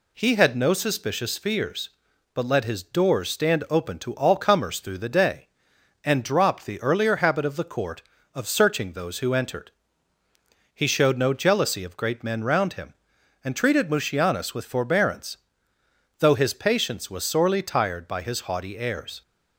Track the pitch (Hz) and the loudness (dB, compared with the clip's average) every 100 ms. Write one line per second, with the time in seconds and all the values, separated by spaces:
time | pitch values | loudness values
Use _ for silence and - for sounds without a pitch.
0 | _ - 226 220 156 123 135 190 110 - | _ -2 0 4 4 4 2 2 0 -4
1 | 107 - 117 - 202 214 92 - - _ | -4 -4 -6 -4 -4 -2 -4 -6 -12 _
2 | _ _ _ - 123 139 110 104 90 170 | _ _ _ -6 0 0 0 -8 -4 0
3 | 190 120 87 - 156 165 - 160 156 87 | 2 2 0 -2 0 0 0 -2 -2 -8
4 | - - 139 190 - 196 92 - - 92 | -8 0 2 4 4 2 2 -6 -8 -8
5 | 104 180 175 76 _ _ _ _ _ _ | -2 0 0 -2 _ _ _ _ _ _
6 | - 139 117 143 190 - - 101 127 180 | 0 0 2 2 2 0 -10 -4 0 2
7 | 220 208 170 156 143 139 - - 90 82 | 2 2 2 2 -4 -4 -6 -6 -6 -8
8 | _ _ _ 139 107 - 208 - 95 90 | _ _ _ -10 -6 4 4 4 -6 -6
9 | 87 - 127 127 123 - - _ _ _ | -8 -4 0 0 -2 -8 -14 _ _ _
10 | _ _ _ _ _ _ _ _ 143 - | _ _ _ _ _ _ _ _ -2 4
11 | 135 127 127 139 175 202 139 104 90 - | 2 4 0 2 2 2 0 -4 -8 -4
12 | 113 120 113 113 113 165 196 - 80 _ | -4 -4 -4 -4 0 0 0 -6 -12 _
13 | _ _ _ _ 131 127 262 294 180 151 | _ _ _ _ -8 0 2 2 2 -2
14 | - 139 180 107 - 120 - 127 120 185 | -2 0 2 0 -4 -8 -4 -2 0 2
15 | 165 85 - - _ _ _ _ _ _ | 2 -2 -12 -16 _ _ _ _ _ _
16 | _ _ 151 127 131 - 208 233 - 107 | _ _ 4 4 2 2 0 2 -2 -6
17 | - 92 - 160 180 196 190 131 104 87 | -8 -6 -2 2 2 0 0 0 0 -4
18 | 82 92 90 120 - 90 92 101 120 90 | -6 -6 -6 -8 -4 -6 -6 -6 -6 -6
19 | - - _ _ _ | -10 -16 _ _ _